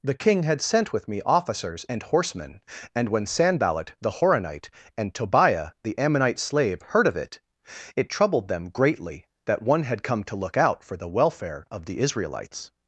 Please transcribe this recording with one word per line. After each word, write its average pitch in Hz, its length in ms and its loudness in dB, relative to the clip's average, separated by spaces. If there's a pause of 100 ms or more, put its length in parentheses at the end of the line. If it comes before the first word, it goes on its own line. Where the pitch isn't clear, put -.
The 135 120 0
king 202 280 4
had 151 180 0
sent 226 300 2
with - 160 -4
me 104 200 -4
officers 110 600 0
and 117 140 -4
horsemen; 92 580 -2 (340)
and 120 140 0
when 107 180 0
Sanballat, 110 760 0
the 107 100 0
Horonite, 98 580 0 (280)
and 104 160 -2
Tobiah, 110 580 2 (120)
the 110 160 -4
Ammonite 135 400 2
slave, 123 420 0
heard 226 260 2
of 92 100 2
it, - 240 -8 (560)
it 131 120 0
troubled 165 380 2
them 87 220 -4
greatly, 95 580 0 (180)
that 107 160 0
one 143 220 2
had 120 200 -4
come 110 220 -2
to 104 120 -8
look 95 180 -6
out 131 300 2
for 98 100 -10
the 87 140 -10
welfare 92 600 -2
of 101 160 -12
the 98 140 -6
Israelites. 82 720 -4 (160)